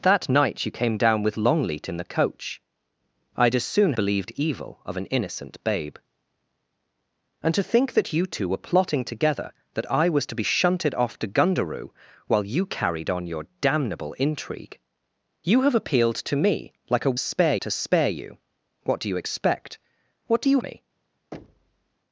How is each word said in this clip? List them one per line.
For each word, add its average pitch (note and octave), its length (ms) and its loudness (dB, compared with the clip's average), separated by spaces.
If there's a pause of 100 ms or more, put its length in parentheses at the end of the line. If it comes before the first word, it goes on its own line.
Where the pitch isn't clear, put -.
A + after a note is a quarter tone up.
That G3 280 2
night C3 360 2
you A#2 60 -2
came A2+ 260 -2
down A2 240 4
with G#2 160 0
Longleat A2 500 2
in F2 100 -4
the F2 160 -8
coach - 460 -2 (800)
I'd A#2+ 180 4
as B2 80 0
soon G3 300 2
believed G2+ 420 0
evil C3+ 480 -4
of F#2 120 -8
an F#2 100 -4
innocent - 580 -4
babe. E2+ 320 -2 (1500)
And E3 120 0
to G3 80 0
think B3+ 320 2
that - 180 0
you E3+ 140 0
two G2+ 220 -4
were F#2 180 -2
plotting E3+ 380 2
together D3 480 -2 (220)
that - 160 -6
I D3+ 180 2
was D3+ 180 2
to - 80 -10
be A2 80 -2
shunted F3 520 0
off A#2+ 260 0
to A2 80 -4
Gundaroo G2 640 0 (360)
while G#2+ 180 2
you C3 220 0
carried E2+ 440 -2
on F2+ 180 -2
your D#2+ 180 -4 (140)
damnable A2+ 540 0
intrigue! - 680 -4 (640)
You A#3+ 180 4
have C4 140 2
appealed A#2 400 2
to - 200 -4
me, D3 380 0 (160)
like A#2+ 140 2
a B2+ 160 0
spare, D3+ 440 0
to A2 100 -6
spare D3+ 400 0
you. B1+ 280 -8 (460)
What A#2 180 0
do G#2+ 80 -2
you F#2 80 0
expect? - 600 -4 (500)
What A#3 140 2
do C#4 80 2
you C4+ 120 4
me? - 220 -10 (1300)